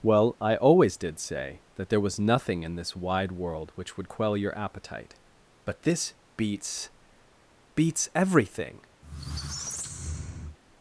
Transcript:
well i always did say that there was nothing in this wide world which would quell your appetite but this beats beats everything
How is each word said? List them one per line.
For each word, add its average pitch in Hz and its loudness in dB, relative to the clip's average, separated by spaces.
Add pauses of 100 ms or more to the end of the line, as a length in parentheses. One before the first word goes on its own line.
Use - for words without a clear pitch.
well 110 6
i 110 2
always 143 6
did 80 -6
say 67 -8 (140)
that 95 -8
there 107 4
was 101 -2
nothing 104 2
in 82 -6
this 85 -8
wide 92 -2
world 85 -6
which - -12
would 95 -10
quell 107 0
your 101 -2
appetite - -10 (480)
but - -6
this - -2 (220)
beats - -4 (840)
beats 160 2
everything 165 2 (2000)